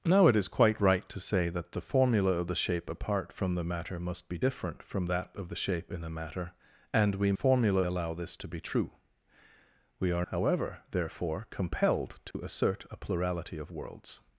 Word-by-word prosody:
Now 190 Hz, +2 st, +8 dB
it 120 Hz, -, +8 dB
is 105 Hz, -3 st, +4 dB
quite 110 Hz, -3 st, +4 dB
right 95 Hz, -1 st, +5 dB
to -, -, -7 dB
say 90 Hz, -2 st, +1 dB
that 85 Hz, 0 st, -6 dB
the -, -, -3 dB
formula 120 Hz, -8 st, +4 dB
of 85 Hz, -1 st, 0 dB
the 90 Hz, -, -2 dB
shape 85 Hz, -1 st, +1 dB
apart 95 Hz, +3 st, -2 dB
from 95 Hz, -2 st, -1 dB
the 90 Hz, -1 st, -1 dB
matter 85 Hz, +1 st, -4 dB
must 90 Hz, 0 st, -5 dB
be 90 Hz, -, -5 dB
different 130 Hz, +7 st, -2 dB
from 90 Hz, -2 st, -3 dB
that 90 Hz, 0 st, -2 dB
of 95 Hz, -4 st, -7 dB
the -, -, -7 dB
shape 90 Hz, -4 st, -1 dB
in 85 Hz, -2 st, -6 dB
the 80 Hz, -, -6 dB
matter, 80 Hz, +3 st, -6 dB, 0.4 s
and 105 Hz, -3 st, +4 dB
we 100 Hz, 0 st, +3 dB
formula 110 Hz, -4 st, +4 dB
allow 90 Hz, -2 st, -1 dB
this 85 Hz, 0 st, -3 dB
to -, -, -9 dB
be -, -, -7 dB
true. -, -, -1 dB, 1.1 s
We 90 Hz, -1 st, +1 dB
are 85 Hz, 0 st, 0 dB
however, -, -, 0 dB
therefore 90 Hz, +6 st, -2 dB
compelled 90 Hz, -4 st, 0 dB
to -, -, -7 dB
assert -, -, 0 dB
a -, -, -10 dB
plurality 85 Hz, -2 st, -2 dB
of 75 Hz, -, -8 dB
worlds. -, -, -8 dB
90 Hz, 195 wpm, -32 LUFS, 85-100 Hz, 1.1 s, Now